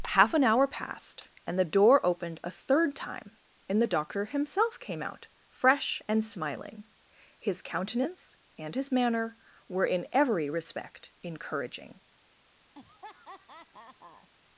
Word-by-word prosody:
Half - - +6
an 310 -3 +5
hour 255 +3 +5
passed, 275 - -4 0.2
and 180 - -3
the 185 - +3
door 205 - +6
opened 170 -2 -2
a 175 - -6
third 285 - +1
time, - - -9 0.3
and 205 +3 +2
the 235 - +3
doctor 200 +6 -2
himself 380 - 0
came - - -8
out, - - -9 0.2
fresh 260 +2 +3
and 220 +1 +2
smiling. 200 +1 -5 0.6
His 185 -3 -2
countenance 240 - -3 0.2
and 155 -1 -9
his 270 +2 +1
manner 230 -3 0 0.3
were 185 0 +1
in 180 -1 -1
every 225 - +2
respect 165 +2 -5
encouraging. 165 -2 -8
220 Hz, 125 wpm, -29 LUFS, 180-270 Hz, 0.6 s, Half